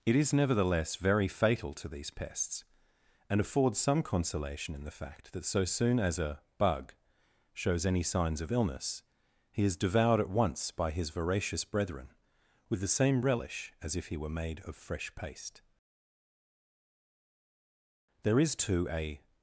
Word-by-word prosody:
It 115 - +4
is, 145 0 +4
nevertheless, 100 - +3
very 95 +2 +3
fatal 110 -4 +1
to 75 - -9
these 70 0 -8
pests, - - -4 0.6
and 100 - +3
affords 130 +1 +2
some 140 +7 +4
consolation 80 - -3
in 70 -1 -11
the 75 - -12
fact - - -13
that - - -8
so 95 - +2
soon 120 +7 +3
as 90 -6 +1
a 75 -4 -4 0.2
"bug" - - +1 0.6
shows 90 0 0
any 90 -2 +2
signs 85 -2 0
of 80 - -6
illness, 105 - -1 0.5
he 105 - 0
is 100 -3 +2
devoured 115 +3 +4
at 105 - 0
once 110 -1 +1
by 80 - -2
his 80 -1 -4
voracious 90 +1 -1
brethren 90 - -3 0.6
with - - -2
the 100 - -1
same 130 +1 +4
relish 125 -1 -1
as - - -3
if - - -5
he - - -6
were 75 0 -6
made 80 0 -5
of - - -12
fresh - - -7
paste. - - -10 2.6
There 110 +5 +4
is, 155 -2 +4
too, 90 -4 +1
a 75 -2 -5
95 Hz, 155 wpm, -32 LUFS, 80-115 Hz, 2.6 s, It